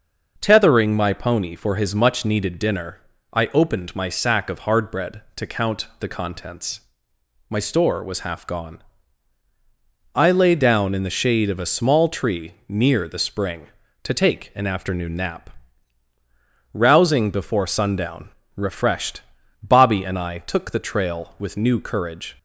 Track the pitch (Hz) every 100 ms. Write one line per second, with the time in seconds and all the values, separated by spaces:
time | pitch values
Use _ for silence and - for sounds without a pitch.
0 | _ _ _ - - 214 196 120 107 107
1 | 101 98 123 120 90 87 107 98 101 104
2 | 120 - 107 107 95 85 107 95 82 -
3 | _ _ _ 117 113 147 165 101 87 98
4 | 92 - 123 110 - 87 - 113 107 95
5 | 87 110 - - 107 - 113 107 - _
6 | 101 - 87 87 85 87 - - _ _
7 | _ _ _ _ _ 107 - 165 165 87
8 | 92 92 87 82 - 87 82 82 - _
9 | _ _ _ _ _ _ _ _ _ _
10 | _ 123 165 185 180 165 123 110 98 95
11 | 92 - 127 117 104 92 87 - 120 151
12 | 165 - 123 87 82 - - 101 131 120
13 | 82 87 - - 95 82 76 _ _ _
14 | - 127 185 - - 104 101 95 - 90
15 | 85 85 90 82 - - - _ _ _
16 | _ _ _ _ _ _ _ 104 120 151
17 | 175 143 107 95 - 107 92 - 101 95
18 | 85 85 85 _ _ - 98 - 120 87
19 | - - _ _ _ _ 101 127 127 101
20 | 92 92 87 87 - 190 - 110 - 107
21 | 90 85 85 - 101 - 120 117 - 107
22 | 85 82 - -